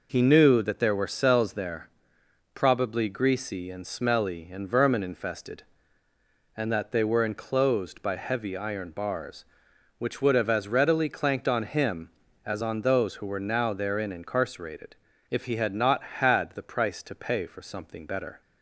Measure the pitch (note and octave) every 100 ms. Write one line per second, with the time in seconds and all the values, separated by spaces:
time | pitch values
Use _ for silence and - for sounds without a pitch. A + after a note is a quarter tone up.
0 | _ B2 B2+ D#3 D3+ A#2+ G#2 G2+ A2+ G2+
1 | G2 - C3+ B2 G#2+ - F2+ D#2+ - _
2 | _ _ _ _ _ - C3+ B2 B2 A2+
3 | A2 G2+ C3+ B2+ - F#2+ F2+ F#2 F#2 -
4 | A#2+ A#2 G2 E2+ E2+ F#2 G2 A#2+ C#3 A#2
5 | F#2 F2 F#2 E2+ - F#2 _ _ _ _
6 | _ _ _ _ _ - A2 A2 G2+ A#2
7 | G#2+ A#2 A2+ G#2 - C3 C3+ A2+ F2+ -
8 | G#2 F2+ - B2+ G#2+ F#2 G#2+ G2+ F2 D#2+
9 | G#2 F2+ C#2+ - _ _ _ _ _ _
10 | A#2 - C#3 B2+ A2+ A2 G2+ B2 C#3+ D#3+
11 | D3+ - C#3+ C3 C3+ A#2+ A2 D3+ C3 E2+
12 | E2 _ _ _ G#2+ G#2 A2+ A2 B2+ C3
13 | G#2 - G2+ G2 G2+ A#2 A#2 G2 G2+ G2+
14 | G#2 F2 F2 B2+ B2+ - E2 D2+ - -
15 | _ _ _ - - A2+ G#2+ G2+ B2+ C#3
16 | - - C3 A2+ E2 - - - A2 -
17 | - - - A#2 E2+ - - G2 E2 E2+
18 | D#2 F#2+ D#2+ - _ _